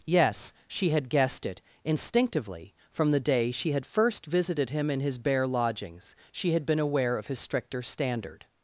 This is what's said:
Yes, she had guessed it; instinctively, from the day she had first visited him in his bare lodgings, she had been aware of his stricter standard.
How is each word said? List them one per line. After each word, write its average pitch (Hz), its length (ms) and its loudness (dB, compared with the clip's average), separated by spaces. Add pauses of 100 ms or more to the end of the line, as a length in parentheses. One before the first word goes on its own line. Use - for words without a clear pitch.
Yes, 156 460 4 (160)
she - 220 0
had 147 200 0
guessed 135 360 2
it; 95 160 -6 (220)
instinctively, 139 880 -2 (160)
from 151 220 2
the 147 80 4
day 123 320 2
she 147 200 -2
had 143 140 0
first 226 400 0
visited 156 440 0
him 151 200 -2
in 139 100 0
his 135 180 -2
bare 131 300 0
lodgings, 113 680 -4 (160)
she 175 200 -2
had 156 140 0
been 156 140 2
aware 135 380 2
of 107 100 -6
his 131 120 -4
stricter - 420 -4
standard. 120 640 -4 (180)